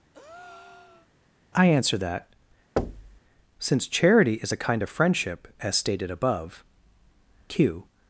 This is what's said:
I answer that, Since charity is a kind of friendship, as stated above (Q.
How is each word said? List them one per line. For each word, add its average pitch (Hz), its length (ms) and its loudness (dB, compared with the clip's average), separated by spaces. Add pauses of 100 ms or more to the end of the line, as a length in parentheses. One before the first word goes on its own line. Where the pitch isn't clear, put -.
(1500)
I 185 120 4
answer 143 320 2
that, 87 300 -6 (1300)
Since - 300 -2
charity 170 460 4
is - 180 -6
a 110 40 -2
kind 113 280 -2
of 95 80 -6
friendship, 156 580 -2 (140)
as 98 160 -2
stated 95 340 -2
above 90 540 -4 (800)
(Q. 95 380 0 (240)